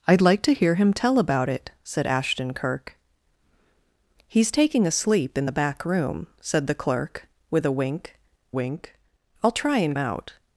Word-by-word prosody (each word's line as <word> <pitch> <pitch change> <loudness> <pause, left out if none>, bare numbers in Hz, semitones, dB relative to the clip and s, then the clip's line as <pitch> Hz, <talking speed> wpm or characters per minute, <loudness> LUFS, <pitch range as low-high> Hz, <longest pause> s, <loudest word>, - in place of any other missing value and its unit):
"I'd 185 +3 +7
like 185 +2 +6
to 295 - +5
hear 175 -9 +3
him 200 +1 +4
tell 245 +4 +3
about 135 - +1
it," 130 -1 -5
said 150 -3 -3
Ashton 130 0 -1
Kirk. 130 -1 -6 1.3
"He's 225 -1 +3
taking 295 - +3
a - - -1
sleep 170 -7 +1
in 135 - 0
the 135 - -2
back 145 +2 -2
room," 175 0 -2
said 155 -4 -1
the 150 - -2
clerk, 130 +5 -4 0.2
with 160 -1 +1
a 140 -2 +1
wink 140 +5 -5 0.4
wink. 130 +5 -6 0.5
"I'll 225 - +5
try 290 +1 0
and 150 -8 0
out." 135 -4 -4
155 Hz, 170 wpm, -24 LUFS, 135-205 Hz, 1.3 s, I'd